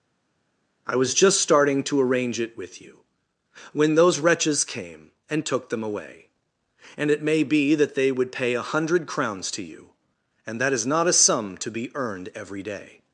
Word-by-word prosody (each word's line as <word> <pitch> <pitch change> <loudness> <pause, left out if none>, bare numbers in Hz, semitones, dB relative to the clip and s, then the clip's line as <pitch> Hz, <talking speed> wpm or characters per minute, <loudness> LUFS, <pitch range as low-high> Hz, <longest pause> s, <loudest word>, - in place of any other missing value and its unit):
I - - -3
was 130 +1 0
just 195 +3 +5
starting 145 -2 +3
to 145 -2 0
arrange 125 -2 -1
it 115 0 -7
with - - -13
you - - -24 0.8
when 155 +1 +2
those 165 -2 +4
wretches 160 -2 +2
came 80 - -12 0.2
and 155 0 -3
took 130 -4 -4
them 110 - -5
away, 105 -1 -10 0.7
and 150 0 -2
it 150 +1 0
may 155 0 +1
be 150 0 +2
that 150 -2 0
they 135 0 +1
would 125 0 -3
pay 125 -1 -3
a 120 - -2
hundred 155 +4 -2
crowns 90 -8 -5
to - - -6
you, - - -18 0.6
and 110 +2 -9
that 135 +1 +1
is 115 -3 -1
not 160 +5 0
a 180 - +3
sum 115 - +5
to 100 - -8
be 115 +2 -8
earned 110 -10 -7
every 100 0 -12
day." - - -13
135 Hz, 185 wpm, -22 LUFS, 115-155 Hz, 0.8 s, just